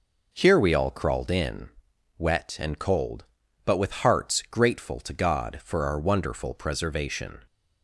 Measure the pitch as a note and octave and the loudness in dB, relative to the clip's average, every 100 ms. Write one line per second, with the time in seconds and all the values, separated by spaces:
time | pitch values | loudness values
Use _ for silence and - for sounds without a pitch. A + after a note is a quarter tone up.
0 | _ _ _ - F3+ F#3+ F#2+ D2+ C2+ - | _ _ _ 4 6 6 6 4 0 -2
1 | D#2 C2 B1+ F#2 C2+ G1+ G1+ - _ _ | -2 -2 0 -2 -2 -6 -14 -20 _ _
2 | _ - E2 D#2+ - - D#2 D2 - F2+ | _ -4 0 0 -4 -8 -6 -4 0 0
3 | B1 A#1 - _ _ _ - F#2+ G2 - | 0 -8 -16 _ _ _ -2 0 0 2
4 | B2+ F#2+ - - - A2 A#2+ - - B1+ | 4 4 0 -6 -4 2 2 2 -10 -10
5 | - C#2+ F2+ D2 A1+ - - E2+ C#2+ D2 | -10 -2 0 0 -4 -10 -6 -2 -2 0
6 | E2 G2+ C2+ A#1 B1+ - D#2 D2 E2 D2+ | 0 0 0 -6 -8 -6 -4 -4 -4 -4
7 | C#2+ - - - - _ _ _ | -4 -6 -10 -14 -20 _ _ _